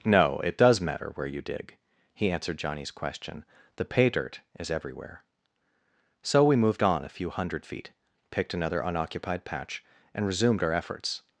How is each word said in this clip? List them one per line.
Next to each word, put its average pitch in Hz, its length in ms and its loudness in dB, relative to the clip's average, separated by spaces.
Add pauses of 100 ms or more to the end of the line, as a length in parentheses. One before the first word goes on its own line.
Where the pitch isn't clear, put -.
"No, 87 360 6
it - 180 -4
does 120 240 6
matter 78 340 -4
where 71 120 -6
you 71 140 -6
dig," - 360 -10 (360)
he 101 180 0
answered 85 260 -4
Johnny's 73 340 -6
question. - 540 -10 (300)
"The 92 100 -4
pay 127 240 4
dirt - 320 -4 (180)
is 82 120 -6
everywhere." 65 520 -8 (960)
So 143 220 4
we 147 120 6
moved 110 280 4
on 85 200 2
a 67 60 -12
few 87 200 -6
hundred 82 360 -6
feet, - 260 -12 (380)
picked - 240 -4
another 85 280 -2
unoccupied 87 600 -4
patch, - 400 -10 (300)
and 107 120 -2
resumed 98 380 2
our 80 100 0
efforts. - 480 -6 (180)